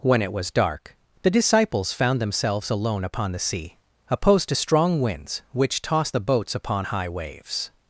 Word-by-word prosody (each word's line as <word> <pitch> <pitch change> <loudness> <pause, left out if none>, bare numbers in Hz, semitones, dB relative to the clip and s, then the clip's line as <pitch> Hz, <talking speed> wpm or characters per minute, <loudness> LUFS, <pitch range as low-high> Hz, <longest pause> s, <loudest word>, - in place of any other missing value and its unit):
When 130 -4 +4
it 95 - -5
was 95 -3 -3
dark, - - -1 0.2
the 185 - +5
disciples 220 - +3
found 130 0 +1
themselves 105 -2 -1
alone 105 -2 -1
upon 95 +1 -4
the 90 - -7
sea, 85 -3 -3 0.3
opposed 200 -3 +4
to 140 - 0
strong 160 +2 +3
winds, 90 - -3
which 135 +1 0
tossed 155 -3 0
the 130 - 0
boats 115 +1 0
upon 100 -2 -3
high 95 -2 -4
waves. 85 -3 -6
110 Hz, 175 wpm, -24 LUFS, 95-140 Hz, 0.3 s, the